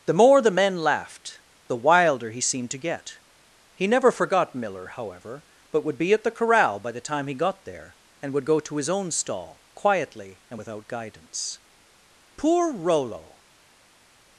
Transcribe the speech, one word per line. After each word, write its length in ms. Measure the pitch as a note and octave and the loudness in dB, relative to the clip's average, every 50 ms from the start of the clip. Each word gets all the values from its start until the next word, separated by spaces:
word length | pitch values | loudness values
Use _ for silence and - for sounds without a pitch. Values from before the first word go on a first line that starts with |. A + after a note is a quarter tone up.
| _ | _
The 60 | - D#3 | 0 4
more 260 | F3+ A3+ C4 C#4 C#4 | 6 8 8 8 8
the 100 | A3 A3 | 6 4
men 300 | F3+ F#3 G3 G3 F#3+ F3 | 4 4 2 2 0 0
laughed 600 | D#3+ D3+ C3+ G#2 F2 - - - _ - - - _ _ _ _ _ | 0 0 0 -2 -4 -12 -18 -18 _ -18 -18 -18 _ _ _ _ _
the 80 | _ C3 | _ -8
wilder 560 | A#2 A2+ D3 E3+ F3+ F3 D#3+ C#3 A#2 A#2+ A2 | 0 4 6 6 6 6 4 2 0 -4 -10
he 100 | A2 B2 | -8 -6
seemed 300 | - - - C3 A#2+ A#2+ | -4 -4 -4 -4 -6 -8
to 60 | - C3+ | -10 -8
get. 400 | C3+ E3 D#3 G2 - - - - _ _ _ _ _ _ _ _ _ _ _ | -6 -8 -8 -8 -10 -18 -20 -20 _ _ _ _ _ _ _ _ _ _ _
He 100 | - F3+ | -4 0
never 260 | G3 A#3 C4 B3 A#3 | 0 2 4 4 4
forgot 440 | - - F#3 D#3 G3 F#3 D#3+ - - | 4 4 -2 0 2 0 0 0 -4
Miller, 320 | B2+ A#2 G#2 F#2+ F#2 F#2 | -8 -8 -8 -10 -12 -14
however, 560 | F#2+ - - A#2 G2+ F2+ F2+ - G#2+ B2 D3 _ _ _ _ _ _ | -14 -12 -10 -10 -10 -12 -12 -14 -14 -14 -14 _ _ _ _ _ _
but 160 | - D#3 C3 | -4 -2 -2
would 140 | D3+ C#3 A#2+ | -2 -2 -2
be 140 | E3 F3+ G#3 | 2 2 2
at 100 | A3 - | 2 2
the 80 | A#3 | -4
corral 480 | A3+ - A#3 A3+ A3+ A3 F#3 B2 G2+ G2+ | -2 -2 2 4 4 4 4 4 2 -4
by 120 | G2+ A#2+ | -8 -8
the 100 | A2+ A#2+ | -10 -10
time 260 | - - D3+ C#3+ C#3 | -8 -6 -6 -4 -4
he 80 | C#3 C#3 | -6 -4
got 300 | B2+ D#3+ F#3+ F#3+ _ _ | -2 -2 -2 -2 _ _
there, 300 | - F2+ E2 D#2 F2 - _ _ _ _ _ - | -16 -16 -16 -18 -20 -20 _ _ _ _ _ -10
and 100 | C#3 C3 | -4 -4
would 120 | C#3+ C3 | -4 0
go 140 | C#3+ D#3 D#3 | 2 0 0
to 180 | D3+ - D3+ | 0 -4 -6
his 120 | D3+ C3+ C#3+ | -6 -4 -2
own 220 | F3+ G3+ G3 E3+ | -4 -4 -4 -4
stall 500 | - - - - A2+ F#2 E2+ D#2+ D2+ _ _ _ _ | -6 -6 -6 -6 -8 -8 -10 -14 -18 _ _ _ _
quietly 680 | - - G3+ G3+ F3+ C#3 - - A2 G2 F#2+ F#2+ _ _ _ | -2 0 2 2 2 -2 -6 -10 -16 -16 -16 -18 _ _ _
and 100 | B2+ | -14
without 300 | A2 G2+ A2+ A2 G#2+ G#2+ | -14 -12 -12 -12 -12 -10
guidance. 720 | - B2 A#2 A2+ A2 - - D#2+ _ - - - - - - _ _ _ _ _ _ _ _ _ _ _ _ _ _ _ | -10 -10 -10 -10 -12 -16 -20 -20 _ -10 -10 -10 -10 -12 -14 _ _ _ _ _ _ _ _ _ _ _ _ _ _ _
Poor 340 | - - D#4 E4+ F4 E4+ E4 | -2 0 2 2 2 2 0
Rollo! 680 | C#4 G3 D#3+ F3+ E3 D3+ C3 A#2 G#2 D#2+ D#2+ - - _ _ _ _ _ _ _ _ _ _ _ _ _ _ _ _ _ _ _ _ | -2 -4 0 0 2 2 0 -4 -10 -14 -16 -20 -20 _ _ _ _ _ _ _ _ _ _ _ _ _ _ _ _ _ _ _ _